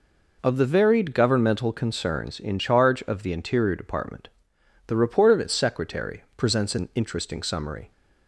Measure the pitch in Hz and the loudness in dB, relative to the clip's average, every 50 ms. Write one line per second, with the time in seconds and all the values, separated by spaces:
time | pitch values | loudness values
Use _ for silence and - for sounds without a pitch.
0 | _ _ _ _ _ _ _ _ - 131 127 131 135 123 156 190 208 214 226 226 | _ _ _ _ _ _ _ _ -2 -2 2 2 0 2 4 4 4 4 4 2
1 | 196 160 123 - 120 123 135 127 113 110 107 101 123 113 - - 123 117 110 - | 0 0 2 2 4 4 4 4 4 2 2 0 -2 -4 -4 -2 -4 -4 -4 -4
2 | - 90 78 65 55 60 - - - 104 98 95 - - 120 123 127 131 127 - | -4 -2 -4 -4 -6 -8 -12 -10 -6 -4 -4 -4 0 2 4 4 4 4 2 0
3 | - - 107 98 104 95 85 82 - - - 123 113 101 85 - - - - 78 | -4 -6 -6 -4 -4 -4 -4 -4 -4 -2 0 0 2 0 -2 -4 -6 -6 -6 -6
4 | - - - - - - _ _ _ _ _ _ _ _ _ _ _ - 117 110 | -6 -8 -12 -16 -18 -20 _ _ _ _ _ _ _ _ _ _ _ -2 2 2
5 | 117 117 - - 208 220 226 160 - - - - - 117 - - 82 - - - | 2 2 4 4 6 6 6 4 2 -4 -2 0 0 -2 -2 -4 -8 -6 -6 -8
6 | 57 50 - - _ _ _ - - 113 101 110 101 98 - 90 90 - _ 123 | -8 -8 -10 -12 _ _ _ -2 0 0 2 0 0 -2 -2 -4 -6 -4 _ -4
7 | 110 - - 82 - - - 78 - - 90 82 76 73 71 55 - - _ _ | -4 -2 -4 -8 -6 -6 -10 -8 -6 -6 -6 -6 -6 -6 -8 -10 -12 -18 _ _
8 | _ _ _ _ _ | _ _ _ _ _